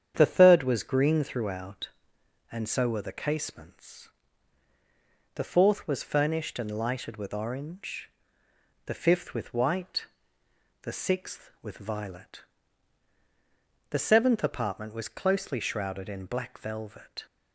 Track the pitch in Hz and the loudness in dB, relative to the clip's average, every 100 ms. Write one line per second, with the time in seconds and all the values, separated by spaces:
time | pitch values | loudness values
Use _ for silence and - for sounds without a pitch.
0 | _ - 151 - 185 170 131 113 - 131 | _ 4 4 10 10 10 6 0 0 2
1 | 143 160 139 123 104 92 92 98 - _ | 4 2 0 -2 -2 -4 -8 -12 -14 _
2 | _ _ _ _ _ 117 107 - 123 110 | _ _ _ _ _ -6 -4 0 0 0
3 | 98 - - 151 - - 80 - - - | -4 -4 -4 -2 -6 -12 -20 -20 -20 -20
4 | - _ _ _ _ _ _ _ _ _ | -20 _ _ _ _ _ _ _ _ _
5 | _ _ _ - 127 170 196 202 - 135 | _ _ _ -8 0 4 4 2 -4 -6
6 | - 147 151 160 - - 107 107 117 131 | -2 0 0 -2 -6 -6 -4 -2 -2 -4
7 | - 107 101 104 110 131 147 185 - - | -8 -8 -6 -4 -4 -6 -8 -10 -10 -12
8 | - _ _ _ _ _ _ _ - 117 | -14 _ _ _ _ _ _ _ -10 0
9 | - 175 - 120 - 120 131 185 180 - | 2 2 0 -8 -6 -2 0 -2 -6 -10
10 | - _ _ _ _ _ _ _ - - | -10 _ _ _ _ _ _ _ -10 -6
11 | - 185 - - - _ 110 - 101 107 | -2 -2 -4 -18 -20 _ -12 -8 -6 -6
12 | 101 90 95 - - _ _ _ _ _ | -6 -10 -16 -20 -20 _ _ _ _ _
13 | _ _ _ _ _ _ _ _ _ 135 | _ _ _ _ _ _ _ _ _ -4
14 | - 220 247 233 143 - 110 95 110 110 | 4 6 6 2 0 0 -4 -2 -8 -8
15 | - - 190 190 - 123 - 107 98 95 | -10 -2 0 0 -2 -4 -2 -2 -4 -4
16 | 95 98 95 123 123 - 107 110 107 - | -6 -8 -6 -6 -6 -10 -6 -6 -8 -14
17 | - - - _ _ | -18 -18 -18 _ _